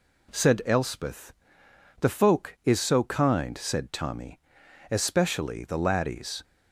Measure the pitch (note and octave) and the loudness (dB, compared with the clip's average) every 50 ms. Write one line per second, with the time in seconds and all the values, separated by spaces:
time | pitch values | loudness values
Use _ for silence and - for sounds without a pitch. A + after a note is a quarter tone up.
0 | _ _ _ _ _ _ - - - D3+ A#2+ G#2 - A#2 A2+ B2+ B2+ - - _ | _ _ _ _ _ _ -6 2 4 4 4 4 2 0 0 0 0 -2 -6 _
1 | D#2+ C#2 B1+ - - - - _ _ _ _ _ _ _ _ _ _ - _ - | -8 -10 -10 -12 -20 -20 -20 _ _ _ _ _ _ _ _ _ _ -20 _ -2
2 | - B2+ - - G#3 G#3 F3 - - - - _ _ B2+ A#2+ - - - D3 B2+ | -2 -2 2 4 4 4 4 2 0 -12 -20 _ _ 2 2 2 2 2 2 2
3 | A#2+ _ - - D3 C#3 A#2+ E2+ C#2 A#1+ A#1 - - - - D#2 C2+ - - - | 2 _ 0 0 2 2 2 0 -2 -4 -8 -8 -6 -4 -4 -4 -4 -6 -8 -6
4 | D#2+ C#2 A#1+ A#1 A#1+ A#1+ - _ _ _ _ _ _ _ - - - - A2 G#2+ | -6 -6 -6 -8 -10 -14 -16 _ _ _ _ _ _ _ -20 -20 -8 -4 -4 -2
5 | - - - F3+ F3+ E3+ - - D#2 B1+ A#1 A1+ A#1+ - E2+ D#2+ F2 F#2 F#2+ F2+ | -2 0 2 2 0 2 -2 -4 -6 -6 -8 -10 -8 -6 -4 0 0 2 2 0
6 | E2 D2 A#1 A#1 A#1+ - - - - _ _ _ _ _ | 0 -2 -6 -8 -10 -12 -12 -12 -14 _ _ _ _ _